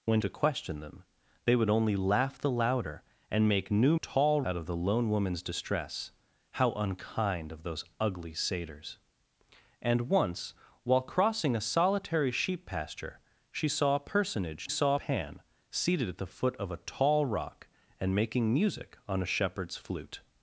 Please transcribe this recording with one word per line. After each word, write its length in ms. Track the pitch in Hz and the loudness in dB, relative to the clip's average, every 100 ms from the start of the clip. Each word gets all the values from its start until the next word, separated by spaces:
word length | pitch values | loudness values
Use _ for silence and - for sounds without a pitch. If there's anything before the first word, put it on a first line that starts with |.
When 160 | - 110 | 2 2
to 60 | 104 | 2
question 520 | - 151 - - 76 | 0 -2 0 -6 -8
them, 220 | 78 87 - _ _ _ | -8 -14 -20 _ _ _
they 100 | - | 2
would 140 | 120 104 | 4 4
only 260 | 110 110 | 4 4
laugh 440 | 98 95 104 135 - | 2 2 2 0 -2
the 120 | 143 | -2
louder 520 | 120 117 131 85 73 _ _ _ | 0 0 0 -2 -8 _ _ _
and 180 | 107 107 | 2 4
make 240 | 101 95 | 2 2
new 260 | 104 131 | 4 4
tall 480 | 165 - 135 147 151 123 | 4 0 2 2 2 0
out 100 | 87 | -2
of 100 | 82 | -2
the 100 | 85 | 0
lone 340 | 90 113 117 | 2 2 2
woman's 320 | 107 98 87 | 0 0 -2
distress. 720 | - - - 92 73 - - _ _ _ _ | -4 -8 -4 -4 -4 -10 -12 _ _ _ _
How 200 | - 123 | 0 0
unkind 760 | 104 101 92 - - 107 87 78 | 2 -2 -2 -6 -2 0 0 -6
of 120 | 80 | -8
those 200 | 82 80 - _ | -6 -6 -10 _
ugly 340 | 110 90 82 | -2 -2 -8
satyrs! 640 | 78 - 90 80 76 - - _ _ _ _ _ - _ _ | -6 -4 -4 -4 -10 -14 -18 _ _ _ _ _ -20 _ _
And 280 | 120 120 120 | 0 0 4
once, 440 | 185 104 87 - - - _ | 2 2 -2 -10 -16 -20 _
while 180 | 123 127 | 2 2
crossing 540 | 127 - 208 220 147 113 | 2 2 2 2 0 0
a 60 | |
solitary 680 | - 165 180 196 - 160 135 | 0 2 2 2 0 0 0
sheep 340 | - - 180 - | 0 -2 -4 -4
pasture, 540 | 87 76 - 78 - _ _ _ | -6 -6 -8 -12 -12 _ _ _
she 160 | - 151 | -4 -2
saw 280 | - 143 143 | 2 2 2
a 140 | - | 0
personage 600 | 202 196 - 85 78 - | -2 0 -2 -4 -4 -6
saw 280 | - 143 139 | 0 2 2
Pan, 460 | - 123 76 80 _ _ _ | 0 -2 -2 -10 _ _ _
seated 380 | - - 175 101 | -4 0 0 0
at 100 | 90 | -2
the 80 | 92 | -8
foot 300 | - 127 - | -2 -2 -2
of 140 | 92 | -6
a 80 | 85 | -6
tall 480 | - - 139 151 139 | -10 0 2 4 2
rock 420 | 98 76 - - _ _ _ | 0 -2 -10 -20 _ _ _
and 140 | 95 | 0
making 400 | 95 113 127 110 | 2 2 0 2
music 440 | 131 208 - - - - | 2 0 -2 -12 -16 -4
on 140 | 95 | -2
a 40 | 92 | -2
shepherd's 500 | - 95 95 87 - | 0 -2 -2 -8 -10
flute. 440 | - 87 78 - _ _ | -6 -6 -6 -16 _ _